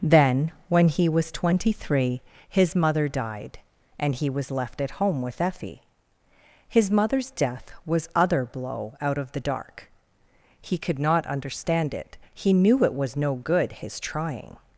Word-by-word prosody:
Then, 155 -3 +6 0.2
when 175 -2 +6
he 170 +3 +2
was 160 0 +1
twenty 180 +6 +1
three, 130 -10 -1 0.3
his 190 -2 +3
mother 155 -3 +3
died, 115 -7 -6 0.4
and 145 -2 0
he 140 +2 -2
was 140 0 -4
left 130 -1 -5
at 135 -1 -2
home 195 -10 0
with 125 +5 -7
Effie. 180 +1 -4 0.9
His 225 -5 +4
mother's 245 +6 +2
death 130 - -3
was 165 0 -1
other 170 -7 +3
blow 125 -3 -8
out 145 -1 -1
of 140 -1 -6
the 140 - -5
dark. - - -6 0.7
He 180 - -3
could 160 -3 -3
not 160 +2 +2
understand 140 +3 -2
it, - - -10 0.2
he 195 - +1
knew 210 +7 +6
it - - +2
was 135 0 -3
no 145 -1 0
good 160 +8 0
his - - -9
trying. 155 -6 -6
155 Hz, 160 wpm, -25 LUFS, 135-175 Hz, 0.9 s, Then